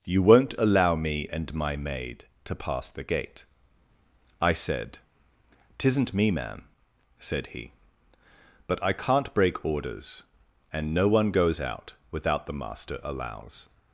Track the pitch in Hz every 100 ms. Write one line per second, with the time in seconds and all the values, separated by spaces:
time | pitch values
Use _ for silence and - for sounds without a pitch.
0 | - 92 92 120 135 - 110 98 90 82
1 | 80 76 - 82 78 78 73 71 71 65
2 | 62 60 - _ - - - 64 - -
3 | 71 80 - - - _ _ _ _ _
4 | _ _ _ _ 85 82 - 67 57 -
5 | _ _ _ _ _ _ _ - 135 131
6 | 117 98 107 80 55 52 - _ _ _
7 | _ _ - 73 - - 60 _ _ _
8 | _ _ _ _ - _ - 90 95 95
9 | - 135 131 - 92 - 80 76 64 53
10 | - - - _ _ _ _ 78 78 82
11 | 101 110 107 92 85 78 65 52 - -
12 | _ 80 80 73 - 73 57 55 - 71
13 | 73 67 60 52 55 - - _ _